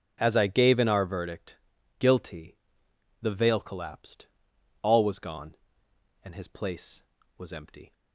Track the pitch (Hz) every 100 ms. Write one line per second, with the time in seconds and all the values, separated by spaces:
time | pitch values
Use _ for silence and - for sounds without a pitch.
0 | _ _ 117 110 101 110 123 123 117 104
1 | 95 92 85 85 - - _ _ _ _
2 | 127 127 - 87 80 _ _ _ _ _
3 | _ _ 110 98 117 110 - 92 82 71
4 | - - - _ _ _ _ _ 107 117
5 | 104 95 87 78 76 - _ _ _ _
6 | _ _ 92 92 90 - 101 87 - -
7 | _ _ _ _ 87 80 80 - - _
8 | _